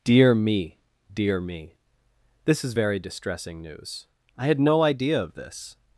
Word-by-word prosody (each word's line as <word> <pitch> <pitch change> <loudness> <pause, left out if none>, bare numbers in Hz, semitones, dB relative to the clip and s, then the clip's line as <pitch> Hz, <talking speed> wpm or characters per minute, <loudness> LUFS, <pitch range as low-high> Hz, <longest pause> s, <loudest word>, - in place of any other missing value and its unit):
"Dear 125 +1 +7
me, 110 -7 -1 0.3
dear 100 -3 -1
me. 85 -3 -11 0.7
This 155 -1 +2
is 130 -4 -5
very 105 -4 -1
distressing 85 -2 -9
news. 80 -2 -13 0.3
I 130 - -5
had 155 -3 +2
no 155 +3 +4
idea 145 0 +1
of 90 - -9
this. - - -14
110 Hz, 150 wpm, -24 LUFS, 90-140 Hz, 0.7 s, Dear